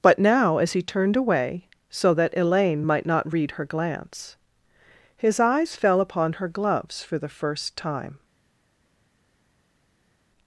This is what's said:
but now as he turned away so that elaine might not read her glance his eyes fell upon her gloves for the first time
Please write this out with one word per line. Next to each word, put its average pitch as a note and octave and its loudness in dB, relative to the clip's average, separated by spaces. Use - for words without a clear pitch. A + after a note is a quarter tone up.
but - 6
now G#3 4
as E3+ 0
he F#3 0
turned G3 0
away F3+ 0
so - 2
that E3 0
elaine F3 2
might D#3 0
not D#3+ -2
read D#3 -2
her D#3 -8
glance - -8
his A3 0
eyes C4 2
fell F#3+ 2
upon E3 -2
her F#3 -6
gloves F#3+ -4
for - -6
the D3 -6
first - -8
time C#3+ -8